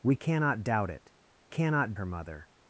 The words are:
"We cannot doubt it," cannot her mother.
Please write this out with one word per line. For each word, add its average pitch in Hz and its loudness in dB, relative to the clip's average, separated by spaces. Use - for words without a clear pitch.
"We 131 6
cannot 147 0
doubt 107 0
it," - -12
cannot 147 0
her 101 -4
mother. 82 -8